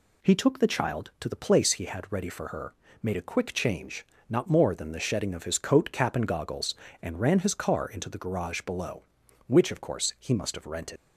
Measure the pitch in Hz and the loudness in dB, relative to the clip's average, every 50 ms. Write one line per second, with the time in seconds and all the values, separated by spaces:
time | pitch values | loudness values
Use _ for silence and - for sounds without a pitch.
0 | _ _ _ _ _ - 190 185 - 269 262 - 233 214 - - - 78 - 80 | _ _ _ _ _ 4 4 6 4 2 4 4 0 2 2 0 -2 -2 -4 -6
1 | - - _ _ - 117 - - - - 208 156 - - - - 92 - - 95 | -10 -12 _ _ -8 -8 -6 -6 2 4 4 6 6 4 0 0 -4 -8 -8 -10
2 | - - - 95 87 87 - - 82 71 - 80 - - _ _ _ - - _ | -8 -6 -6 -4 -4 -6 -8 -8 -10 -8 -8 -10 -10 -12 _ _ _ -20 -14 _
3 | - 110 101 90 - - - 254 233 - - - - 127 92 - - - - - | -2 -2 -2 -2 -4 0 0 0 0 0 -4 -2 0 0 -2 -2 -8 -12 -14 -14
4 | - _ _ _ _ - 107 120 - - 151 165 160 104 85 - 85 78 80 82 | -14 _ _ _ _ -2 -2 -2 2 4 6 6 6 6 2 -2 -6 -8 -6 -6
5 | - - 117 107 107 101 90 82 - 90 87 - - - 139 151 - - - - | -4 -2 -2 0 -2 -2 -4 -6 -4 -4 -4 -4 2 6 6 6 6 4 0 0
6 | 131 117 - 123 113 - 90 78 78 - 67 71 - - - - - - - _ | 0 2 2 0 0 0 -2 -4 -4 -6 -6 -6 -6 -6 -8 -10 -16 -20 -18 _
7 | - 85 82 85 107 139 185 196 170 202 - - - - 160 82 69 - - 95 | -10 -8 -4 0 2 4 4 4 2 0 -4 -2 0 0 0 0 -2 -6 -6 -10
8 | - 95 - 98 - 90 95 92 87 - - - - - 90 90 90 73 - - | -10 -10 -12 -8 -6 -4 -4 -4 -4 -4 -6 -6 -6 -4 -4 -4 -4 -6 -10 -12
9 | _ _ _ _ _ _ _ _ _ - 120 - - - 107 - - - 67 62 | _ _ _ _ _ _ _ _ _ 4 6 6 6 4 -4 -8 -6 -8 -4 -4
10 | - - - _ - - 127 98 - - - - - 76 78 82 - - 82 - | -4 -4 -6 _ 0 0 0 0 0 -4 -8 -8 -10 -8 -8 -8 -8 -10 -14 -16
11 | _ _ _ | _ _ _